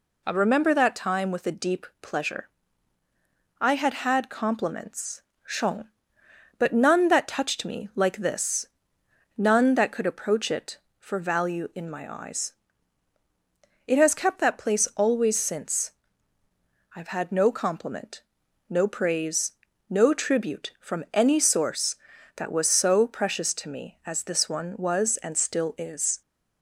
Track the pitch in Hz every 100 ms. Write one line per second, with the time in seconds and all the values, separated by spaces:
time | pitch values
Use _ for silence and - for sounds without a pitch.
0 | _ _ - 180 208 269 311 294 247 -
1 | 190 190 190 180 185 160 180 180 - _
2 | - 156 - - - _ _ _ _ _
3 | _ _ _ _ _ _ 240 277 277 -
4 | 254 262 254 - 220 226 175 - - -
5 | - - _ _ - - 214 185 - _
6 | _ _ _ - _ _ 240 233 269 349
7 | 349 330 - - 269 - - - 202 -
8 | 190 196 175 - - - - _ _ _
9 | _ _ _ - 208 226 254 254 214 -
10 | 190 - - 220 - 156 - - _ _
11 | - 196 175 170 175 170 - 185 165 147
12 | 143 - - - - _ _ _ _ _
13 | _ _ _ _ _ _ _ _ - 262
14 | 311 - 381 381 269 - - 214 - -
15 | 214 233 226 214 - 160 - - - _
16 | _ _ _ _ _ _ _ _ _ -
17 | 165 180 180 185 208 240 196 160 - 110
18 | - - _ _ _ _ _ 175 202 -
19 | 180 165 160 160 - _ _ _ _ 190
20 | 254 302 - 262 165 139 - _ - 170
21 | - 202 254 311 - 170 143 - - -
22 | _ - - - - 160 160 - - 196
23 | 233 - 196 - 160 - 151 135 120 _
24 | - 160 - 170 - 156 170 185 180 180
25 | 220 - 170 160 - 165 160 - 165 151
26 | - - _ _ _ _